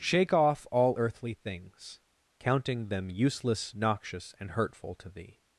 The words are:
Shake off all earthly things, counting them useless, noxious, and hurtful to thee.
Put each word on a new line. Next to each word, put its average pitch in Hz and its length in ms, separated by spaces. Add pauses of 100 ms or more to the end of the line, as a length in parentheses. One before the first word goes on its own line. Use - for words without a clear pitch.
Shake 185 300
off 147 380
all 123 240
earthly 117 380
things, 92 680 (400)
counting 123 480
them 95 220
useless, 113 640
noxious, 104 640
and 98 120
hurtful - 460
to - 120
thee. 90 320 (200)